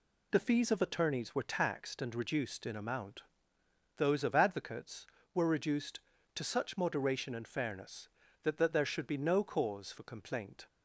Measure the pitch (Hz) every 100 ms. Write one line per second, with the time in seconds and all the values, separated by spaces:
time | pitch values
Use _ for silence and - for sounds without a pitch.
0 | _ _ _ - - 240 233 208 - -
1 | 160 131 113 139 - - 147 - - -
2 | 127 113 117 156 123 - 127 107 104 127
3 | 98 - - _ _ _ _ _ _ -
4 | 143 147 131 147 190 139 - 113 - -
5 | - _ _ 180 165 156 156 147 - -
6 | _ _ _ - 127 - - - 175 156
7 | 135 131 - 117 117 - 117 95 - -
8 | - _ _ _ 156 151 165 160 143 -
9 | 135 143 151 190 202 175 113 101 98 -
10 | - 113 - 123 95 - - _